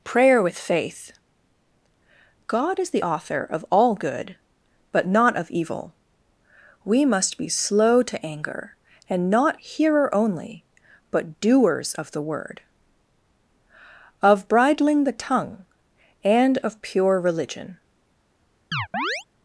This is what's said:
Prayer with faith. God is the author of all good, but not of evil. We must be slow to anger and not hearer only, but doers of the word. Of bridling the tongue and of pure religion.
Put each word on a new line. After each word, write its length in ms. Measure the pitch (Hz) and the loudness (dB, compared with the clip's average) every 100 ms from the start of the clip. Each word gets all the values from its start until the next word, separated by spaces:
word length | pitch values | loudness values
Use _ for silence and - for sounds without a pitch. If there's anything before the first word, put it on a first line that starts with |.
Prayer 380 | - 233 262 254 | -2 4 6 6
with 160 | 180 - | 2 -4
faith. 540 | - 170 - - - _ _ _ _ _ _ _ _ _ _ _ _ _ - | -4 -2 -2 -12 -20 _ _ _ _ _ _ _ _ _ _ _ _ _ -4
God 320 | 226 311 381 | -2 -2 -4
is 100 | 359 | -4
the 140 | 214 | -2
author 460 | 175 156 - 147 - | -2 -4 -4 -8 -4
of 140 | 165 - | -8 0
all 240 | 190 247 | 4 4
good, 420 | 202 151 123 - - _ _ _ _ _ | 2 -4 -6 -10 -16 _ _ _ _ _
but 140 | 156 170 | -2 2
not 300 | 208 240 - | 2 2 0
of 140 | 170 | -4
evil. 440 | 175 156 - - _ _ _ _ _ _ _ - _ | -6 -4 -8 -10 _ _ _ _ _ _ _ -20 _
We 200 | 196 240 | 0 2
must 320 | 294 190 - - | 2 0 -2 -6
be 120 | 160 | -6
slow 540 | - - 208 220 247 | -6 0 2 4 4
to 220 | 254 - | 2 -6
anger 520 | 156 151 151 - - _ _ _ _ | -10 -10 -10 -10 -14 _ _ _ _
and 200 | 185 180 | -2 2
not 320 | 220 302 - | 2 2 -2
hearer 560 | - - 311 302 277 | -14 -2 2 2 0
only, 520 | 202 220 160 - 170 _ _ _ _ _ | 0 -2 -4 -10 -18 _ _ _ _ _
but 300 | 165 165 - | -4 -4 -4
doers 560 | 208 269 208 135 139 | 2 4 4 0 -6
of 180 | - 151 | -10 -8
the 100 | 156 | -8
word. 400 | 151 151 - - _ _ _ _ _ _ _ _ _ _ _ - - - - _ | -6 -8 -10 -18 _ _ _ _ _ _ _ _ _ _ _ -20 -20 -20 -20 _
Of 260 | 196 202 - | 4 4 4
bridling 560 | 220 269 302 294 294 | 4 4 2 2 2
the 80 | 277 | 0
tongue 540 | 226 - 254 151 - - _ _ _ _ _ | -4 -2 -2 -2 -12 -20 _ _ _ _ _
and 360 | 196 233 262 254 | 2 4 4 0
of 240 | 226 - | -4 -8
pure 380 | - 190 190 190 | -6 0 2 2
religion. 580 | 175 165 147 - - 180 _ _ _ _ _ _ _ _ _ 135 - - 381 587 - _ | 0 -2 -6 -10 -16 -18 _ _ _ _ _ _ _ _ _ -10 -6 -6 -6 -8 -16 _